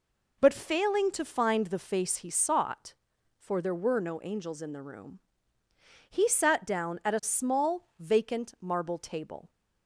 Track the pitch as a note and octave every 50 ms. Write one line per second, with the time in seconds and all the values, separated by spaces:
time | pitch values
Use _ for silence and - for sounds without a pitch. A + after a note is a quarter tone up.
0 | _ _ _ _ _ _ _ _ - C#4 - - - - D#4+ E4 G4 G#4 G4 G#4
1 | G4 G4 - - D#4 - - - A#3 A3 A3 A3 G#3+ E3+ G3 F#3 - - G3+ F#3
2 | F3+ - - - - F3 - - - - D#4 C#4+ - - - _ _ - - _
3 | _ _ _ _ _ _ _ _ - - G3+ F#3 E3 F#3 F3+ E3+ F#3 B3 B3+ A#3
4 | F3+ E3 E3 D#3+ - F3 G#3 G#3+ E3 E3 D#3+ D3+ D#3+ D3+ D3 C#3 C3+ C#3 B2 G#2+
5 | G2 C#3+ F#3 F#3+ _ _ _ _ _ _ _ _ _ _ _ _ _ - - -
6 | - _ - - G4+ A#4 - - - D4+ D#4+ - F#3+ - G3+ F3 E3+ E3+ E3+ F3+
7 | _ G#3 G#3 A3 - - - - B3+ B3+ C4 C4+ D4 D#4 F4 F4+ _ _ _ -
8 | E3 D#3+ A3 A3+ A3+ - A#3+ A#3 A#3+ - - _ F3+ F3+ F3+ F3 E3+ D#3+ F3 E3
9 | - - - D#3+ D#3 - - - - - _ _ _ _ _ _ _